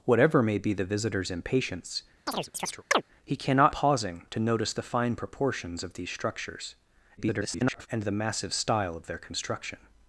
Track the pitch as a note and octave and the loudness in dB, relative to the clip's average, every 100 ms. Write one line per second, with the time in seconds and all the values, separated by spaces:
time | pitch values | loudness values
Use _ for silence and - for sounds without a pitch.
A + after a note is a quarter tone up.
0 | - A2+ D#3 D#3 A2+ G2+ G#2+ G2 F#2 G#2 | 6 6 8 6 4 2 0 -2 0 0
1 | A2 G2 F2+ F2 - C3 - F2 - - | 0 -2 -2 -6 0 0 0 -8 -8 -10
2 | - _ - A3+ D3+ - - - - - | -10 _ -6 -4 -6 -6 -8 -8 0 0
3 | - _ - C#3+ - C3+ D3 - C#3+ C3+ | 0 _ -4 -2 4 6 6 6 2 4
4 | G2+ E2+ - A#2 A2+ A2+ G#2+ - - B2 | 0 -6 -8 -2 2 2 0 -4 -2 0
5 | A#2+ A2 - - C3+ A2 F2 F2 F2+ - | 0 -2 -6 -2 -2 -2 -8 -8 -10 -10
6 | F2+ - A2+ - - - - - _ _ | -10 -4 -4 -4 -10 -10 -14 -14 _ _
7 | _ - A2 G#2+ G#2+ - B2+ - - A#2 | _ -4 -2 0 -2 0 0 0 -6 -4
8 | G#2 G2+ G#2+ G#2 F#2 - - A2+ F#2 E2 | 0 0 0 -2 -4 -4 0 0 0 -4
9 | - E2+ - F#2+ - A2 - - - _ | -8 -10 -8 -8 -6 -6 -8 -14 -20 _